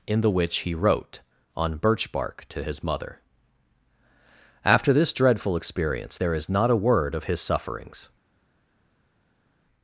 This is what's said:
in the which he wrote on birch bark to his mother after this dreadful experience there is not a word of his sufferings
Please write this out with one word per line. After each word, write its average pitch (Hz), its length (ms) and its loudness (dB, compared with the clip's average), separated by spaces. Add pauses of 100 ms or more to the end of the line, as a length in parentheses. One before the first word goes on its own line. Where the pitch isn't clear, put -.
in 110 140 2
the 107 100 4
which 90 280 0
he 85 140 -2
wrote 82 460 0 (360)
on 82 220 -2
birch 110 340 0
bark - 380 -6
to 73 140 -8
his 73 200 -8
mother - 380 -6 (1400)
after 123 280 4
this 151 200 2
dreadful 110 420 2
experience 76 640 -4
there 85 180 0
is 80 160 -4
not 107 220 2
a 117 40 4
word 95 380 2
of 78 120 -6
his 90 160 0
sufferings - 680 -4 (1700)